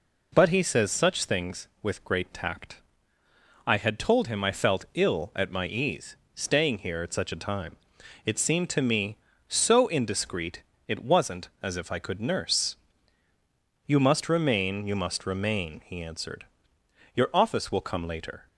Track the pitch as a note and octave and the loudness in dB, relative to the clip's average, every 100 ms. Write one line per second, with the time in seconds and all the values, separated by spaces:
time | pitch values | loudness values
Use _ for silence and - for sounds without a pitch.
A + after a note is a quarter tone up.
0 | _ _ _ - F3 F#3+ E3+ B2 G#2 - | _ _ _ 6 6 6 2 2 2 2
1 | F3 - - F#2+ F2 F#2 - _ G#2+ - | 2 0 -2 -2 -2 -8 -16 _ -6 -6
2 | - F#2 F2+ - F2 - - - _ _ | -2 -2 -2 -6 -6 -6 -14 -20 _ _
3 | _ _ _ _ _ _ - G#2 A#2 G#2+ | _ _ _ _ _ _ 0 2 2 0
4 | - A#2+ A#2 G#2 G2 - A2 F#2+ - - | 2 2 2 0 0 2 2 2 -2 0
5 | F#2+ F2 D#2+ - F#2+ F#2 F2+ G#2+ C#3+ D#2+ | 0 0 -4 -4 -2 -2 -4 -4 -4 -6
6 | - - _ - - C#3+ D#3+ A2 F#2+ E2+ | -14 -20 _ -10 0 2 2 -2 -4 -6
7 | F2 - F#2 E2+ - G2+ F2+ - _ _ | -4 -4 -4 -6 -6 -6 -6 -14 _ _
8 | - - - G#2+ - E3 F3 - B2+ A2 | -20 -6 -4 -2 0 0 0 0 2 0
9 | G2+ A2 _ _ _ - - A#3+ B3+ D#3+ | -2 -10 _ _ _ -2 4 6 6 0
10 | G#2+ G2 - F#2 E2 - _ _ - G#2+ | 0 -2 -4 -6 -6 -8 _ _ -6 -6
11 | A#2+ F3+ - F2+ - _ G2+ F2+ E2+ F2 | 2 2 2 -8 -12 _ -6 -6 -6 -6
12 | - F#2+ A#2 F3+ E2+ - - - _ _ | -6 -6 -4 -4 -2 -2 -2 -8 _ _
13 | _ _ _ _ _ _ _ _ - C#3+ | _ _ _ _ _ _ _ _ 0 4
14 | C3+ D3+ - E3+ D3+ G#2+ F#2+ G2+ G#2 G2+ | 6 4 2 2 2 2 0 -2 -2 -2
15 | F2+ - - F#2+ G#2 G#2+ E2 D#2 - F2 | -2 -4 -4 -2 0 -2 -4 -10 -12 -10
16 | E2 D#2+ - - - _ _ _ _ _ | -8 -10 -10 -12 -16 _ _ _ _ _
17 | - - B2+ - A#2 A2+ - G2 - F2+ | -6 0 2 4 2 0 -2 -4 -2 -4
18 | E2+ D#2+ - - _ | -4 -6 -8 -14 _